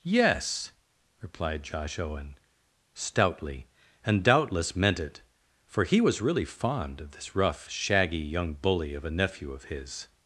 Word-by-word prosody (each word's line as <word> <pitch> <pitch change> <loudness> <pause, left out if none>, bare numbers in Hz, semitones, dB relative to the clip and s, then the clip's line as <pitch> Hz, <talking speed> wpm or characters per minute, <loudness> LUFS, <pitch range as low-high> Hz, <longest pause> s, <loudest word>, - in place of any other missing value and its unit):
"Yes!" 220 +6 +3 0.5
replied 80 -2 -5
Josh 75 +2 -7
Owen, 75 -4 -7 0.6
stoutly, 70 -4 0 0.4
and 105 -3 +2
doubtless 95 - +4
meant 95 0 +3
it, 75 -3 -8 0.4
for - - 0
he - - +4
was - - +3
really - - +1
fond 70 +3 -4
of 75 -3 -14
this - - -12
rough, - - 0
shaggy 85 -5 +2
young 85 +1 -3
bully 80 -1 0
of 70 +2 -9
a 80 - -5
nephew 95 -3 -2
of 65 0 -13
his. 65 -2 -9
80 Hz, 145 wpm, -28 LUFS, 75-95 Hz, 0.6 s, doubtless